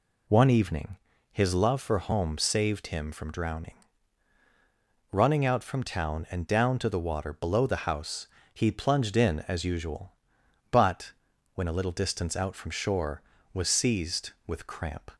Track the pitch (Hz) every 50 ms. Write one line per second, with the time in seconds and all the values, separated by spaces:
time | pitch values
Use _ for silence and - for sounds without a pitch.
0 | _ _ _ _ _ _ 104 110 131 135 123 113 101 - 85 76 - - 95 _
1 | _ _ _ _ _ _ _ - 101 90 90 90 101 117 135 131 - - 110 95
2 | - - 113 104 90 80 78 76 - - - 110 107 107 104 - - - - 80
3 | 76 76 76 - 78 78 76 87 85 82 80 80 85 85 - _ _ _ _ _
4 | _ _ _ _ _ _ _ _ _ _ _ _ _ _ _ _ _ _ _ _
5 | _ _ - 95 113 135 156 147 139 127 127 120 - - - 135 120 - - 95
6 | 80 78 78 80 - - - 90 85 - 104 110 120 127 131 120 - 113 98 90
7 | 85 85 78 76 - 76 76 _ - 85 92 113 135 120 98 - - - 78 73
8 | 78 - - - - _ _ - _ _ _ - 113 110 - - - 139 139 143
9 | 127 104 101 113 120 101 78 76 - - 95 85 82 90 87 85 82 82 73 -
10 | - - _ _ _ _ _ _ _ _ _ _ _ _ - 123 107 92 85 _
11 | - - _ _ _ _ _ _ _ _ _ - 92 85 80 92 95 92 85 -
12 | 98 90 - - 87 80 - 90 95 95 90 - - 85 - - - 107 98 92
13 | 80 73 71 - _ _ _ _ _ _ - 95 85 - - - - 127 113 95
14 | 80 82 - - - - - _ _ - 82 - - - - - 82 80 78 80
15 | _ - -